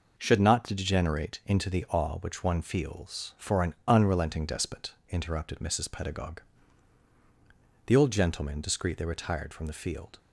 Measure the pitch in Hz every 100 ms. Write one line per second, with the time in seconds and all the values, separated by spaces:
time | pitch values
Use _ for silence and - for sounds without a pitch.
0 | _ _ - 113 101 117 - 98 95 95
1 | 85 76 78 - - 98 98 90 - 85
2 | 78 85 85 - 95 85 - 98 71 -
3 | - - - _ - 98 87 - - 113
4 | 104 90 80 82 76 62 - - - _
5 | _ 87 80 80 - - 78 - 78 -
6 | 71 78 65 80 _ _ _ _ _ _
7 | _ _ _ _ _ _ _ _ - 123
8 | 147 101 87 - 71 73 76 - 90 80
9 | 82 85 - 80 76 - 80 - 92 76
10 | - - _